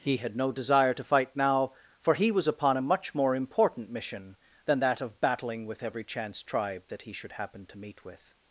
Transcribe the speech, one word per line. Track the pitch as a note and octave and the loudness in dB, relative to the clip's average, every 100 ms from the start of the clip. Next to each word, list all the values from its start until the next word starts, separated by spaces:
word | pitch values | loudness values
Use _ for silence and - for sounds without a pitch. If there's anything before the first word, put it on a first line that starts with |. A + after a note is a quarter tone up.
He | C#3+ B2+ | 0 -2
had | A#2 | -2
no | A2 C3 | -2 -2
desire | C3 A#2+ C#3 C3 | -2 4 6 6
to | B2+ | 0
fight | B2+ C#3+ C3 | 2 2 2
now, | C#3 C#3 C3+ C3 - - _ | 0 2 2 0 -4 -20 _
for | - | 2
he | D#3 A3 | 4 4
was | G3 D3+ | 2 0
upon | - C#3+ | 2 2
a | C3 C3+ | 2 2
much | F#3 - | 0 0
more | D3 C3+ | 0 0
important | C3 C3 - G#3+ - G#2+ | 0 -2 2 2 2 -8
mission | A#2 - G2+ F#2+ G2 _ _ | -8 -8 -10 -14 -20 _ _
than | - C#3 | 0 2
that | C3 B2 | 2 0
of | B2+ - | -6 -2
battling | C#3 B2 B2 A2+ A2 | -2 0 -4 -8 -8
with | G#2+ | -6
every | A#2 A#2 | -6 -8
chance | G#2+ B2+ G#2+ - | -8 -8 -6 -6
tribe | - B2 G2+ F#2+ _ | -4 -2 -2 -6 _
that | - | -12
he | A2 | -10
should | G2+ G#2 | -12 -12
happen | - G2+ G#2 F#2+ | -10 -10 -10 -16
to | G2+ | -14
meet | G#2 - | -16 -14
with. | F#2+ E2+ - _ _ | -18 -18 -20 _ _